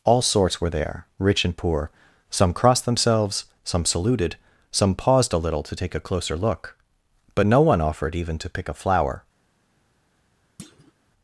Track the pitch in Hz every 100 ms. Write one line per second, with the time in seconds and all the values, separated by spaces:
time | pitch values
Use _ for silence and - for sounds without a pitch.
0 | - 123 - 107 90 - 87 78 - -
1 | - _ 95 98 90 82 87 78 76 _
2 | _ _ _ - 92 82 120 123 - 120
3 | 117 113 104 - - _ - 87 78 85
4 | 98 123 82 - _ _ _ - 101 90
5 | - 131 120 85 82 76 - - 90 -
6 | - 90 - 78 110 92 - _ _ _
7 | _ _ _ - 101 123 160 98 78 76
8 | 69 85 85 80 80 - - - 95 92
9 | 69 - _ _ _ _ _ _ _ _
10 | _ _ _ _ _ - - _ _ _
11 | _ _